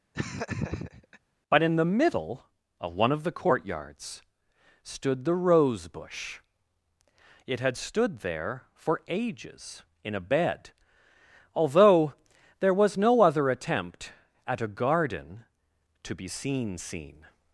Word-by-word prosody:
But 150 +2 +6
in 165 0 +2
the 160 0 +3
middle 260 - 0 0.3
of 90 -1 -8
one 115 +6 +3
of 150 +1 -2
the 175 - -2
courtyards - - -3 0.6
stood 130 -1 -4
the 170 - +2
rose 155 - +3
bush, 80 - -11 1.1
it 130 -2 -4
had 130 -1 -1
stood 230 - -2
there - - -6
for - - -3
ages 215 +5 -7 0.2
in 105 -1 -7
a 100 - -4
bed, 90 - -1 0.8
although 160 - +6 0.4
there 190 0 +4
was 205 0 +3
no 230 +3 +5
other 155 -7 +5
attempt 125 - -4 0.3
at - - -4
a 115 - -2
garden 110 - -2 0.6
to - - -8
be 95 - -12
seen 120 -4 -5
seen. 85 -4 -12
145 Hz, 120 wpm, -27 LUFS, 110-175 Hz, 1.1 s, But